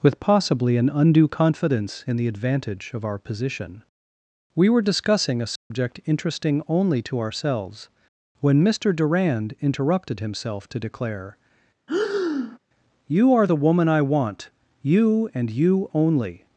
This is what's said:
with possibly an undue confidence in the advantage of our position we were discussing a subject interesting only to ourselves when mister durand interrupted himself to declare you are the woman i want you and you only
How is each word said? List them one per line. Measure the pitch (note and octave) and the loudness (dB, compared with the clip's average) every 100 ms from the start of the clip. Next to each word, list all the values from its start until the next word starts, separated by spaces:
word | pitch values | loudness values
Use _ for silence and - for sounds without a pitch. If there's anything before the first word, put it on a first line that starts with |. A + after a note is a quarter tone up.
with | C#3+ - | 2 2
possibly | - G3+ - C3 B2 A#2+ | 2 2 2 0 2 2
an | B2+ | 2
undue | D3 E3 D#3 D3+ | 4 6 6 4
confidence | - D#3+ D3+ E3 A#2+ G2+ - - | 2 0 2 -2 -2 -4 -8 -6
in | A#2+ | -2
the | A#2+ | -2
advantage | G2+ B2 C#3 A#2 F#2+ - | -4 -2 -2 -4 -10 -8
of | A#2 | -8
our | G#2+ G2+ | -6 -8
position | - G#2 C3 - F2 G2 _ _ _ _ _ _ _ | -8 -6 -6 -6 -12 -14 _ _ _ _ _ _ _
we | - G3 | 2 4
were | A#3+ | 4
discussing | G3+ - - G#3 - A#2+ | 0 -2 0 0 0 -4
a | A2+ | -4
subject | - _ A2+ B2 - - | -10 _ -4 -4 -4 -4
interesting | D3+ E3+ - D#3+ C#3+ D#3+ | -2 -2 -4 -2 -2 -2
only | E3+ G3 B2+ | 0 2 0
to | - B2+ | -2 -4
ourselves | A2 - D3+ A#2+ F#2+ G#2 - _ _ _ _ _ | -4 -4 -4 -4 -6 -14 -20 _ _ _ _ _
when | C#3+ C#3 | 4 4
mister | F#3+ A3 G#3+ | 4 2 -2
durand | D#3+ D3+ F3 F#3 A2+ G#2+ - | 0 0 2 0 0 -4 -2
interrupted | C#3+ C3+ C#3 F3+ - F#2 | -2 0 0 -2 -4 -6
himself | G#2+ G#2 A#2+ G2+ - | -6 -6 -8 -8 -8
to | A#2 | -8
declare | A2 - A#2 G#2 F#2+ - _ _ _ _ - E4+ G#4 G4+ F4 C#4+ A3+ A#3 _ _ _ _ _ | -8 -6 -6 -6 -12 -18 _ _ _ _ -6 -4 -2 -2 -2 -4 -6 -12 _ _ _ _ _
you | E3 B3+ | 2 4
are | B3 G3 | 4 2
the | D#3 | 2
woman | D3+ F3 D#3+ | 4 4 4
i | D#3 | 2
want | C#3 D3 A2+ G2 - _ _ _ | 2 0 0 -6 -18 _ _ _
you | C3+ F#3 A3+ A3 A3 B2+ | 0 2 4 2 -2 -4
and | A#2 | -4
you | A2+ F3 F#3+ G3 | 0 2 2 0
only | D#3 D#3+ D3+ G2+ F2 _ | 0 2 0 -2 -10 _